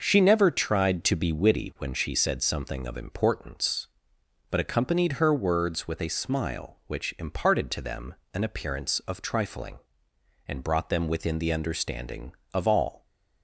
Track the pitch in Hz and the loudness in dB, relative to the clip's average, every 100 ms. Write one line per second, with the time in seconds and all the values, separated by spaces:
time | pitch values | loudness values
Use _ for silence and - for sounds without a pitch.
0 | - 202 190 214 196 - - 101 95 90 | 6 6 8 8 4 2 2 4 4 2
1 | - 85 85 78 104 69 53 - 69 65 | 2 2 2 4 4 4 -4 -6 -6 -2
2 | - 67 - 65 - 76 67 65 64 60 | -2 0 0 0 -2 -2 -4 -6 -6 -8
3 | 53 - 110 - - - - - - _ | -10 0 0 0 -8 -6 -4 -4 -10 _
4 | _ _ _ _ _ 85 82 - 123 175 | _ _ _ _ _ -2 0 -2 2 2
5 | 175 135 156 147 95 87 85 82 - 80 | 2 2 2 4 2 2 0 -4 -6 -4
6 | 82 - - 135 85 58 82 - _ 73 | -4 -4 -2 -2 -2 -4 -10 -18 _ -6
7 | - - 78 - 190 170 67 - 62 57 | -6 -6 -8 -6 -2 -2 -2 -6 -6 -8
8 | 62 - _ 95 110 - 78 69 69 - | -10 -14 _ -6 -4 -4 -6 -4 -4 -4
9 | - 95 - 113 101 - 101 98 _ _ | -6 -8 -4 -4 -4 -6 -12 -14 _ _
10 | _ _ _ _ - 67 71 80 - 87 | _ _ _ _ -8 -6 0 0 2 0
11 | 82 80 82 80 82 80 80 80 - 60 | 2 0 0 0 0 0 -2 -4 -4 -6
12 | 60 55 64 - _ 95 98 104 60 - | -8 -10 -12 -16 _ -2 2 2 0 -6
13 | _ _ _ _ | _ _ _ _